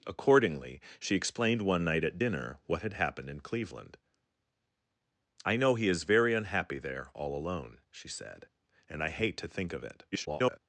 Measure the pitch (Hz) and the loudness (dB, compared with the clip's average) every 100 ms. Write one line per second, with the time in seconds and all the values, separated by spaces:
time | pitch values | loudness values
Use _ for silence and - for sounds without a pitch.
0 | - - - 139 110 73 64 67 - - | -10 0 6 8 6 -2 -10 -14 -18 -12
1 | - 95 - - 113 117 98 87 85 80 | -2 0 0 0 2 2 2 2 2 2
2 | 78 87 120 76 60 71 - 82 104 95 | 0 -2 -2 -2 -6 -12 -4 -4 -2 -2
3 | 78 69 67 73 - 117 107 58 50 - | -4 -4 -12 -12 -8 -6 -6 -10 -16 -20
4 | _ _ _ _ _ _ _ _ _ _ | _ _ _ _ _ _ _ _ _ _
5 | _ _ _ _ - 117 131 117 107 87 | _ _ _ _ -2 2 4 4 4 2
6 | 90 110 117 113 104 95 85 69 69 65 | 4 4 6 2 0 -2 -2 -6 -6 -8
7 | 65 - 73 71 82 90 58 57 _ - | -10 -6 -4 -2 -4 -4 -8 -18 _ -18
8 | - - 50 50 - _ _ _ _ 78 | -14 -12 -12 -16 -20 _ _ _ _ -4
9 | 78 80 110 - - - 90 76 62 - | -4 0 -2 -2 -8 -6 -4 -6 -8 -14
10 | - - - 76 127 - | -8 -8 -6 0 0 2